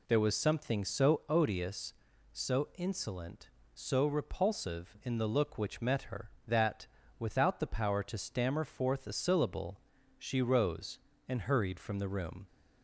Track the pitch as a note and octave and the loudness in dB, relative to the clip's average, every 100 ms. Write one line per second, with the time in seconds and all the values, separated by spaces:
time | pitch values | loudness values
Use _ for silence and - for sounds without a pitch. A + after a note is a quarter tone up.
0 | _ A2+ G#2+ - D#3 D#3 - G#2+ G2+ - | _ 4 4 2 2 0 -2 -4 -2 2
1 | C3+ D#3 - D#3+ C#3 F#2 F2 - - - | 4 4 2 2 2 0 -2 -6 -12 -16
2 | _ _ - - - B2+ D3 - F3+ F#3+ | _ _ -20 -10 -2 0 -2 -4 -4 -4
3 | - F#2 E2+ G#2+ - - - - - C3 | -6 -6 -8 -12 -20 -20 -20 -14 0 2
4 | D3 C#3+ - - G3 G#3 - E2+ F2 - | 2 0 -4 0 0 0 -4 -4 -6 -10
5 | B2 A#2 A2 B2 D3 - G#2 - A#2+ C3+ | -4 0 2 2 0 -2 -4 -2 -2 -2
6 | - - - - - A2+ A2 - - - | -4 -10 -12 -16 0 2 2 0 -18 -20
7 | - - A2+ - D#3 - - - G#2 G2+ | -20 -6 -2 2 2 0 -4 0 2 0
8 | G2 G#2 - - B2 D3 D#3 - B2+ C3+ | -2 -8 -4 -2 0 0 -4 -2 0 0
9 | - - - F#3 A2 F2+ F2 G2 _ _ | -4 -4 2 2 2 -2 -6 -10 _ _
10 | _ _ - C3 B2 B2+ G2 D#2 - - | _ _ -2 0 4 4 4 0 -8 -14
11 | _ _ - B2 E2+ C3+ G2 F2+ - G2+ | _ _ -6 -4 2 2 2 -4 -6 -4
12 | G2 G2 E2+ F#2 F#2+ _ _ _ | -2 -2 -4 -6 -14 _ _ _